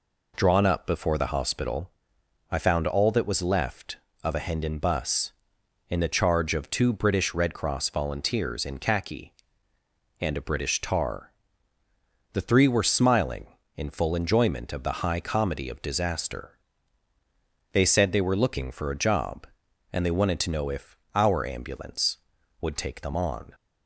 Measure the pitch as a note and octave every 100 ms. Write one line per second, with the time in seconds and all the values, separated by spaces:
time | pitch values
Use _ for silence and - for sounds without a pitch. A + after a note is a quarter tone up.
0 | _ _ _ - F#2+ F#2+ G2+ E2 - E2
1 | E2 D#2 C2+ C#2+ C2 - B1 B1+ F#2 _
2 | _ _ _ _ _ E2 - E2+ D#2+ G2+
3 | G#2+ A2+ G2+ F#2+ F2 F#2+ B1+ - - -
4 | _ _ D#2+ D2+ - D#2+ D#2 D#2 F2+ C#2+
5 | - - - _ _ _ _ _ _ F2
6 | E2 - F#2 E2+ D#2+ D#2+ - - B2 G#2+
7 | G#2+ G2 - E2+ E2+ - D2+ C#2 - D#2+
8 | D2 C#2+ - A#2 C#2+ A1+ C#2 C2+ - G#2
9 | - C2+ A#1 _ _ _ _ _ _ _
10 | _ _ D#2+ D2 - D2 C#2+ - - F2
11 | C2+ G1+ - _ _ _ _ _ _ _
12 | _ _ _ G2+ - B2 C#3 A#2+ - -
13 | B2+ A#2 C#2 G#1+ - _ _ - D2+ -
14 | D#2+ F2 E2 A2 A2+ C2+ A1+ C#2+ C#2 C#2
15 | F2 E2+ - A2 G#2 D#2 B1+ A#1+ D2 E2
16 | F2 E2 - G1+ - _ _ _ _ _
17 | _ _ _ _ _ _ _ G2+ F#2 -
18 | G2+ G2+ F#2 F#2+ B2+ - C2 - D2+ C#2+
19 | G#2+ F#2+ G1+ - - _ _ _ _ F#2
20 | F2 E2+ G2+ E2 - D#2 C#2+ C#2 - _
21 | _ G#2 G#2+ E2 B1 A#1+ B1+ C2 - -
22 | - - _ _ _ _ D#2+ D2 C#2 -
23 | C#2 E2 F2 A1+ - - _ _